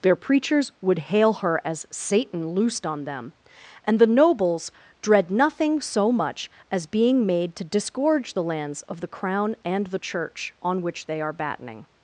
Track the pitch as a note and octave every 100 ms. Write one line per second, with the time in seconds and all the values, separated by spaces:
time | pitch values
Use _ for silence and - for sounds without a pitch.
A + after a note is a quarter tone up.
0 | F#3+ F3 - C#4 - D4 C4+ _ F#3 F#3
1 | D3 G#3 A3 G#3+ F3+ E3 D#3+ D#3+ - -
2 | - G3+ C4+ E3+ D#3+ F3 A3+ - E3 D3
3 | C#3+ C#3 A#2 _ _ - - - - A3
4 | A3+ A#3 E4 B3+ F3+ E3 - - - _
5 | G3+ G#3 E3+ G3+ D4+ - D#4 D4+ - G#3+
6 | G#3 A#3+ D3 - - - - F#3+ E3 G#3+
7 | A#3+ C4 G3+ F3 F3 - D#3+ G#3 - -
8 | D4 D4+ A#3 G3 E3 D#3 D3 D3 - E3
9 | E3+ - F#3+ G3 G#3 A3 F3 G3 F#3+ F#3
10 | - F#3 D#3+ - - _ F3 F#3 E3+ E3
11 | - D#3 D#3 D3+ D3+ - B2 A2 - _